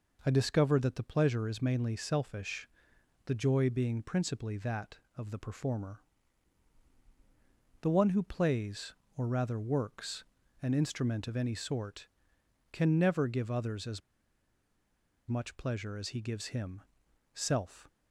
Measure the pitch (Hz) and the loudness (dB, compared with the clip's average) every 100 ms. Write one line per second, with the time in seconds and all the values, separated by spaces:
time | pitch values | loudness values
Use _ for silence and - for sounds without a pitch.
0 | _ _ 139 135 - - 143 143 127 - | _ _ 2 4 4 2 4 4 2 -2
1 | - - 151 120 110 107 127 127 117 110 | -4 2 2 2 -2 -2 0 0 0 -4
2 | - 151 135 104 98 - - _ _ _ | -2 -2 -2 -8 -8 -10 -12 _ _ _
3 | _ _ - 120 135 135 131 123 120 117 | _ _ -6 0 2 4 2 2 0 0
4 | - 185 175 - 110 104 117 110 - - | 0 -2 0 -4 -4 -4 -2 -4 -6 -18
5 | _ - 107 104 - - 139 113 95 107 | _ -10 -8 -8 -8 -6 -4 -2 -6 -12
6 | _ _ _ _ _ _ _ _ _ _ | _ _ _ _ _ _ _ _ _ _
7 | - _ _ _ _ _ _ _ 160 170 | -20 _ _ _ _ _ _ _ 4 6
8 | 202 190 180 - 170 123 104 101 - - | 6 4 0 2 2 2 -2 -8 -12 -16
9 | _ - 120 127 120 113 110 139 110 - | _ -4 0 0 0 -2 0 0 0 -6
10 | - - - _ _ _ 131 135 151 - | -12 -12 -14 _ _ _ 0 2 2 0
11 | 123 113 110 117 123 110 - 127 104 - | 0 0 -2 -2 -2 -4 -4 -4 -4 -12
12 | - _ _ _ _ _ _ - 160 160 | -20 _ _ _ _ _ _ 2 4 6
13 | 180 170 131 123 113 123 113 104 117 101 | 6 4 0 0 0 -2 -2 -4 -6 -8
14 | _ _ _ _ _ _ _ _ _ _ | _ _ _ _ _ _ _ _ _ _
15 | _ _ - 120 120 - 131 113 104 104 | _ _ -4 -4 -4 -6 -4 -4 -4 -6
16 | 101 123 110 110 - 123 95 95 - _ | -6 -6 -6 -6 -6 -6 -6 -8 -16 _
17 | _ _ _ - - 131 92 - - _ | _ _ _ -8 0 0 0 -14 -20 _
18 | _ | _